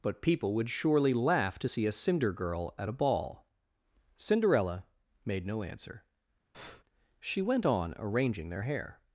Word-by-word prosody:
But - - -4
people 165 -12 +2
would 115 +1 -1
surely 145 0 +3
laugh 95 -7 +2
to 130 - -1
see 115 -3 +1
a 105 - 0
cinder 115 - +1
girl 85 -1 -5
at 100 - -5
a 110 +4 -6
ball!" 140 -1 0 0.7
Cinderella 100 - +2 0.4
made 95 -3 -4
no 105 +2 -4
answer. 85 - -11 1.2
She 195 - -2
went 250 +4 +1
on 85 -3 +1
arranging 110 -6 -1
their 90 +3 -6
hair. 135 +5 -5
110 Hz, 150 wpm, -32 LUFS, 95-140 Hz, 1.2 s, surely